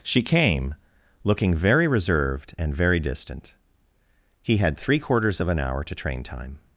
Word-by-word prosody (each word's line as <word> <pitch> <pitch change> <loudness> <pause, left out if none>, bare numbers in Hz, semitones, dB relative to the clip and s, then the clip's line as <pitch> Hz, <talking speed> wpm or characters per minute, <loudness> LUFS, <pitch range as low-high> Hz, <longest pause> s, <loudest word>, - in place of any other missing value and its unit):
She 125 - +3
came, 80 - +2 0.5
looking 100 -3 +1
very 100 - +4
reserved 80 - -1
and 80 -4 -4
very 85 +1 +2
distant. 70 -4 -7 0.9
He 115 -2 +1
had 80 -8 +1
three 145 +3 +1
quarters 110 - 0
of 90 0 -1
an 85 -3 0
hour 65 +1 -4
to 80 - -10
train 65 -1 -6
time. 65 +2 -13
85 Hz, 160 wpm, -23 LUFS, 70-110 Hz, 0.9 s, very